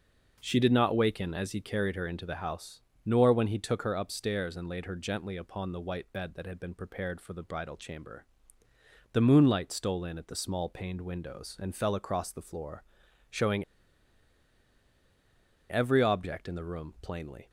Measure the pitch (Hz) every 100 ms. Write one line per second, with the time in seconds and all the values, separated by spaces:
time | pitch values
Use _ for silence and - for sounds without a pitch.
0 | _ _ _ _ - 127 123 123 117 113
1 | 110 - 90 82 98 107 - 107 98 92
2 | 87 87 87 82 87 78 - - _ _
3 | 110 117 123 117 110 104 - 117 113 95
4 | 98 - 107 101 87 87 87 90 92 87
5 | 90 98 92 92 82 101 95 90 87 90
6 | - 95 90 - 90 90 87 87 92 -
7 | 92 85 - 87 82 82 80 73 - 78
8 | 76 58 _ _ _ _ _ _ _ -
9 | _ 117 117 143 143 98 90 - 104 92
10 | 87 82 - 92 - 92 85 - 92 92
11 | 90 87 80 - - - 95 - 107 101
12 | - 92 87 - - 85 73 78 _ _
13 | _ _ _ - 110 101 - _ _ _
14 | _ _ _ _ _ _ _ _ _ _
15 | _ _ _ _ _ _ _ 110 123 135
16 | 117 101 90 82 - 85 82 85 78 -
17 | - 87 76 62 -